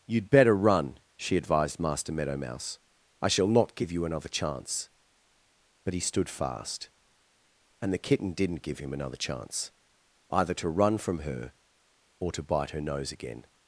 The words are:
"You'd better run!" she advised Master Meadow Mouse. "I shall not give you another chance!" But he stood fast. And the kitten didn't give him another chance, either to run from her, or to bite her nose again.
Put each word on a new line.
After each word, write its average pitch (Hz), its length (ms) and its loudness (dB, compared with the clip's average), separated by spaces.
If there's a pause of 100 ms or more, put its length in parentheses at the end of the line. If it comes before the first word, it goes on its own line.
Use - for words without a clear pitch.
"You'd 110 240 0
better 123 260 10
run!" 95 440 4 (160)
she - 220 0
advised 76 420 0
Master 78 320 -2
Meadow 71 260 -2
Mouse. 62 420 -8 (420)
"I - 60 0
shall 95 200 2
not 113 280 4
give 85 160 -4
you 85 140 -2
another 78 240 -6
chance!" - 600 -6 (960)
But 92 100 -2
he 90 60 -4
stood 90 300 -2
fast. - 600 -8 (920)
And 98 120 -2
the 90 40 -2
kitten 101 360 0
didn't 87 300 -2
give 71 160 -8
him 69 140 -8
another 69 240 -6
chance, - 540 -8 (600)
either 90 240 2
to 85 140 -4
run 101 280 2
from 90 240 -4
her, 64 320 -8 (680)
or 87 120 -4
to 78 120 -8
bite 73 280 -2
her 78 100 -6
nose 71 300 -4
again. 62 360 -12 (220)